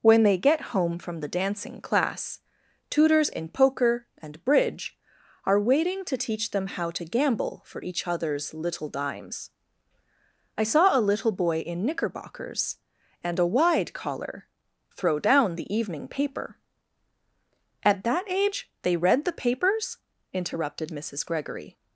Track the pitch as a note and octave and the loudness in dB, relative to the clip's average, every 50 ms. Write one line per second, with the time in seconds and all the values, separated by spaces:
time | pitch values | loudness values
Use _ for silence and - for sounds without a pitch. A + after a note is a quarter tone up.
0 | - A3 A3 A3+ A3 G#3 F#3+ F3+ G3+ C4+ D#4+ D4+ - - - G3+ F3 E3+ E3+ E3+ | 8 8 8 8 6 6 4 4 4 4 4 4 -2 -2 0 0 0 0 -2 -4
1 | - - E3+ E3 D3+ D3 - F3 F#3 G3 G#3 - - - - - - - - F#3 | -6 -8 -6 -6 -6 -4 -2 -2 -2 -2 -4 -6 -8 -12 -12 -12 -6 0 0 2
2 | - - - - - - - - _ _ _ _ _ _ _ _ _ _ - D4 | 2 0 -4 -8 -12 -12 -14 -16 _ _ _ _ _ _ _ _ _ _ 2 4
3 | D#4 D#4 D#4 D#4 D4+ - - - E3 E3 - - C4 F3+ F3 - B3 A#3+ A#3+ A#3+ | 4 6 6 4 2 0 -2 -6 -8 -8 4 4 4 4 4 2 0 0 0 -2
4 | A#3+ _ _ _ - D3+ D3 - _ C4 D4 C4+ D#3+ - D3+ D#3+ - - _ _ | _ _ _ _ -14 -14 -14 -4 _ 4 4 4 4 2 -2 -6 -12 -12 _ _
5 | _ _ _ _ _ _ _ _ _ - G3 G#3 G3+ A#3 C4 D4+ D#4+ F4 F#4+ G4 | _ _ _ _ _ _ _ _ _ 2 2 4 4 4 4 4 2 0 -2 -4
6 | F#4 - C#4+ A#3 - - A3 A3 - - - G3 F#3+ F#3 - - F3 E3+ E3+ - | -4 -4 -4 -4 -2 -4 -4 -4 -4 -4 -2 -4 -4 -4 -4 -4 -4 -4 -4 -6
7 | E3+ E3 - A#3+ D4 C#4+ A#3 - - - - - _ - - - - A#2 - - | -8 -2 0 2 2 2 2 0 -2 -4 -4 -8 _ -12 -12 -8 -8 -6 -6 -4
8 | - F3 F3 E3 E3 D#3 D3 C#3+ C#3+ - - D#3 D#3 F3 E3 - D#3+ D3 - C#3 | -4 -2 -2 -2 0 -2 -2 -2 -4 -8 -8 -4 -4 -4 -4 -4 -8 -6 -4 -4
9 | C#3+ C#3+ A2 G2+ F#2+ - - - - - _ _ _ _ _ _ _ _ _ _ | -4 -4 -4 -6 -10 -12 -12 -12 -12 -16 _ _ _ _ _ _ _ _ _ _
10 | _ _ _ _ _ _ _ _ _ _ _ - G#3+ A3 - D4+ F4+ G4 D#4 B3+ | _ _ _ _ _ _ _ _ _ _ _ -4 -2 2 4 4 4 6 4 4
11 | G#3+ G3 G3+ G#3+ - A#3 F#3+ F3+ F3+ E3+ D#3+ D#3+ - E3 E3+ F3 F#3+ B3+ E4 - | 2 2 0 2 0 -2 0 2 0 0 0 -2 -4 -4 -4 -2 -2 -2 -2 -2
12 | - F#3+ - - - - - - - - - - - - - _ _ _ _ _ | -4 -4 -4 -8 -14 -12 -12 -12 -10 -8 -6 -6 -6 -6 -8 _ _ _ _ _
13 | _ _ _ _ - F3 F3 E3 F3 F3 F#3+ B3+ D#4+ F4 E4+ A3+ E3+ - _ - | _ _ _ _ -6 -2 0 2 2 2 4 4 4 4 4 2 0 -2 _ -8
14 | - D3 C3+ - - - - G3+ - _ _ _ _ _ _ _ _ _ _ - | -6 -6 -4 -4 -6 -8 -10 -12 -16 _ _ _ _ _ _ _ _ _ _ -2
15 | - E3+ D3+ D3+ - G#3 C4 C#4+ B3 F#3 E3 D#3+ D#3 - G3+ A3+ A3+ G#3 - - | 0 0 0 2 4 4 4 6 4 2 0 -4 -4 -2 0 0 0 -2 -4 -8
16 | - - - - D4 C#4 - - - - G#3 _ _ _ _ _ _ _ _ _ | -8 -8 -2 -2 -2 -2 -2 -8 -8 -8 -12 _ _ _ _ _ _ _ _ _
17 | _ _ _ _ _ _ _ _ _ _ _ _ _ _ _ _ - - D#3 F#3 | _ _ _ _ _ _ _ _ _ _ _ _ _ _ _ _ 2 2 2 2
18 | - A3+ C4 F4 G#4 G#4 F4+ F#4+ G4+ G4+ G4 - - _ _ _ - F3+ F3 E3+ | 0 -2 -2 -2 -2 -2 -2 0 0 0 -2 -4 -10 _ _ _ -2 0 0 2
19 | E3 F3+ A3 C#4 - F4+ - - - A#3+ B3 B3+ - F#4 A4 A4 G#4+ - - _ | 4 4 4 4 2 -4 -4 0 -2 -2 0 2 0 0 0 0 -4 -8 -12 _
20 | _ _ _ _ _ _ - F#3 F3 - - E3 D#3+ D3 _ - D#3+ D3+ E3 C#3+ | _ _ _ _ _ _ -6 -6 -4 -4 -4 -4 -4 -4 _ -6 -8 -6 -6 -10
21 | - - - C3+ - - E3 D#3 D3 - A#2 G2 D2+ - _ _ _ _ _ | -10 -10 -10 -10 -6 -4 -4 -4 -4 -6 -10 -10 -12 -14 _ _ _ _ _